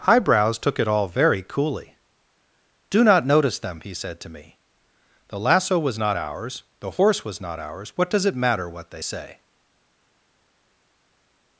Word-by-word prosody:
Eyebrows 115 Hz, -, +5 dB
took 145 Hz, +4 st, -2 dB
it -, -, +1 dB
all 105 Hz, -1 st, +1 dB
very 95 Hz, +1 st, +2 dB
coolly. 140 Hz, +8 st, -4 dB, 0.9 s
"Do 215 Hz, +4 st, +5 dB
not 195 Hz, -, +6 dB
notice 140 Hz, -, +3 dB
them," 80 Hz, -3 st, -9 dB
he 100 Hz, -, -12 dB
said 85 Hz, -1 st, -8 dB
to -, -, -12 dB
me. 75 Hz, -2 st, -19 dB, 0.7 s
"The 100 Hz, -, -9 dB
lasso 185 Hz, -, +3 dB
was 140 Hz, -9 st, -2 dB
not 105 Hz, -2 st, 0 dB
ours, 115 Hz, -, -7 dB, 0.2 s
the -, -, -8 dB
horse 200 Hz, -, +2 dB
was 105 Hz, -1 st, -8 dB
not 85 Hz, -3 st, -8 dB
ours, 80 Hz, +7 st, -11 dB
what 180 Hz, 0 st, 0 dB
does 205 Hz, 0 st, +1 dB
it 200 Hz, -, +1 dB
matter 120 Hz, -8 st, 0 dB
what 85 Hz, 0 st, -14 dB
they -, -, -13 dB
say?" -, -, -8 dB
110 Hz, 160 wpm, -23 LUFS, -, 0.9 s, not